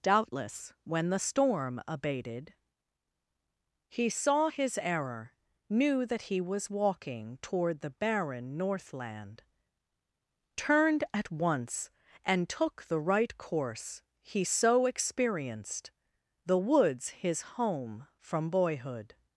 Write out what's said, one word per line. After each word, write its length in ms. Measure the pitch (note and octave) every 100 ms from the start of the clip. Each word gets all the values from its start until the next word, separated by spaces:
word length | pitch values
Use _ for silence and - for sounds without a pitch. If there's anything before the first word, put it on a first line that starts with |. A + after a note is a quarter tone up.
Doubtless 680 | F#3+ G#3 G#3+ C3+ G#2+ - - _
when 280 | - D#3+ E3+
the 80 | F#3+
storm 600 | - - C4+ F#3 C3 B2 -
abated 640 | D#3 D3 C3+ A#2 A#2 D3+ _ _ _ _ _ _ _ _ _ _ _ _ _ _
he 140 | - A#3
saw 400 | - C#4+ D4
his 340 | D#4 D4 C4 -
error, 500 | F3 E3 C3+ A#2 A2 _ _ _ _
knew 360 | G#3+ D4 C4 A#3+
that 180 | A#3
he 180 | - F#3+
was 280 | F3+ G3+ -
walking 680 | G3+ G3+ F3 - A#2 A2 B2+
toward 380 | - F3+ E3+ D#3
the 100 | D3
barren 680 | - G#3+ G#3+ D#3+ B2 B2 D3
northland, 880 | F#3+ F#3+ - C#3 A#2 G#2+ G2+ A2 _ _ _ _ _ _ _ _ _ _ _ -
turned 480 | - D4+ D#4 D4+ -
at 180 | G#3 -
once 580 | D#3 E3+ C#3+ A#2+ - - _ _ - -
and 240 | F#3 F3
took 340 | - D#4+ -
the 160 | - D#3+
right 380 | D#3 G3+ A#3 -
course 640 | - D#3+ B2+ A2 - - _ _
he 220 | - G#3
so 440 | F3+ - A#3 B3 B3+
experienced, 1040 | - - - A#3+ F3+ C3 A2 G#2 - - _ _ _ _ _ -
the 120 | F3+
woods 680 | G3+ D4+ F#3 B2+ - -
his 180 | F3+ D#3+ - -
home 520 | A3+ D3+ A#2+ A2 C3+ _
from 300 | - D#3+ D#3+
boyhood. 680 | F#3 F3 D3 B2+ A#2+ G#2 - _